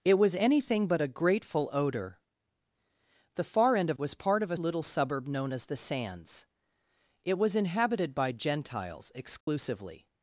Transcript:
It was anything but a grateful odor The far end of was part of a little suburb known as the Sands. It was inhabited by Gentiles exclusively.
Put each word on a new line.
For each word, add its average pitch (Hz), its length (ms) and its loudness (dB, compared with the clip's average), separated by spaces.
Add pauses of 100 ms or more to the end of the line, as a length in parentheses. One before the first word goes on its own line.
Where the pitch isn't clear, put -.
It 190 120 6
was 190 200 4
anything 220 520 2
but 170 140 2
a 147 60 2
grateful 165 640 0
odor 123 480 -2 (1160)
The 175 80 -4
far 240 320 4
end 175 160 2
of 135 80 -2
was 143 160 -4
part 208 300 0
of 180 80 -4
a 175 80 -2
little 165 240 -2
suburb 139 440 -2
known 135 260 -4
as 123 140 -8
the 143 100 -6
Sands. 98 720 -8 (760)
It 185 120 0
was 196 200 2
inhabited 202 600 0
by 131 180 0
Gentiles 117 840 -4
exclusively. 113 960 -6 (140)